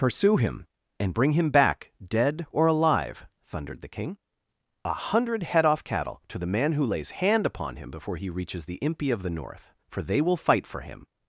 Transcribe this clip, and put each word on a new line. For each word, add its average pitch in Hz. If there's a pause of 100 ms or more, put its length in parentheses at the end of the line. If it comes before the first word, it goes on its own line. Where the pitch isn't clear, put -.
"Pursue 196
him 82 (340)
and 95
bring 135
him 160
back, 127 (120)
dead 139
or 160
alive!" 156 (180)
thundered 69
the -
king. 120 (720)
"A 85
hundred 226
head 160
off 156
cattle 71
to -
the 87
man 117
who 147
lays 85 (100)
hand 202
upon 71
him 65
before 82
he 90
reaches 90
the 87
impi 147
of 98
the 90
North, 78 (160)
for 95
they 95
will 170
fight -
for -
him!" - (240)